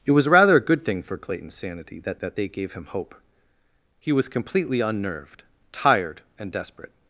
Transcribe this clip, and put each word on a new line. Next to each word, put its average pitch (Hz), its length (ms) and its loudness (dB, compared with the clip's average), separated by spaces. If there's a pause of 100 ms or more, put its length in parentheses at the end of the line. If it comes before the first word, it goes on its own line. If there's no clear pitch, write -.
It 143 60 2
was 143 160 4
rather 180 280 8
a 127 100 4
good 156 180 0
thing 95 200 -4
for 95 140 -8
Clayton's 82 360 -10
sanity 85 460 -12
that 90 220 -8
that - 220 -8
they 101 120 -4
gave 95 260 -8
him 82 120 -12
hope. - 300 -8 (840)
He 151 140 -2
was 135 140 2
completely 131 520 -2
unnerved, 101 640 -6 (280)
tired 95 500 2 (180)
and 98 120 -10
desperate. - 400 -10 (180)